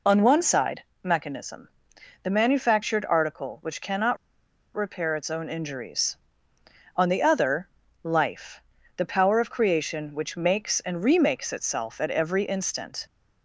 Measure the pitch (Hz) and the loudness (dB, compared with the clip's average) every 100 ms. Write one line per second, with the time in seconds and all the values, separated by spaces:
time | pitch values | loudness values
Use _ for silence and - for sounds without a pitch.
0 | 202 202 214 311 - 160 131 127 _ _ | 6 6 6 6 4 2 0 -4 _ _
1 | 185 160 151 135 - - - _ _ - | -2 -2 -2 -10 -10 -16 -20 _ _ -20
2 | - _ 185 202 233 269 247 214 - 214 | -20 _ -2 2 2 2 2 2 2 -4
3 | 208 165 156 - 135 123 156 - - 196 | 2 2 0 -4 -10 -8 -10 -10 -6 -2
4 | 226 - _ _ _ _ _ 214 202 - | -2 -2 _ _ _ _ _ -8 -6 -4
5 | 165 156 - 160 165 165 151 135 101 71 | -4 -4 -4 -8 -6 -6 -6 -8 -8 -4
6 | - - _ _ _ _ _ _ - - | -4 -6 _ _ _ _ _ _ -8 0
7 | 180 185 302 294 135 147 - _ _ _ | 2 4 4 4 2 0 -4 _ _ _
8 | 165 160 135 87 - - _ _ _ - | 0 2 2 -2 -18 -20 _ _ _ -6
9 | 175 196 190 220 233 - 214 165 - 156 | -2 2 4 4 0 0 2 2 -2 -6
10 | 151 147 151 - 170 208 - - - 175 | -6 -6 -8 -2 0 0 -2 -6 -4 -2
11 | 208 349 220 131 - - - 131 113 - | 2 4 2 0 -6 -8 -6 -6 -6 -6
12 | 151 - 160 190 - 190 185 - 90 - | -4 -2 -2 -2 -2 -4 -4 -8 -10 -12
13 | - _ _ _ | -16 _ _ _